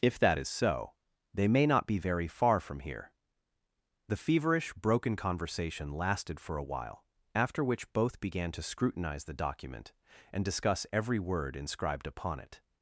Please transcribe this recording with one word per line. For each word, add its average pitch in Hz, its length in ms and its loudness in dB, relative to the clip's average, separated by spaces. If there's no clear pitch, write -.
"If 123 160 4
that 85 220 6
is 67 100 -6
so, 67 460 0
they 101 140 2
may 135 180 6
not 143 200 4
be 101 140 0
very 87 300 0
far 113 320 4
from 71 200 -10
here." 64 340 -10
The 104 100 -2
feverish, 160 580 2
broken 113 420 2
conversation 85 720 -4
lasted 87 500 -2
for - 160 -6
a 73 80 -4
while, 64 400 -8
after 127 300 0
which 123 280 -2
both 113 280 2
began 87 320 -2
to - 100 -8
scrutinize 85 600 -2
the 78 100 -10
document 65 580 -6
and 98 120 0
discuss 95 480 0
every 107 280 0
word 82 360 -2
inscribed 71 500 -4
upon 76 320 -6
it. - 240 -18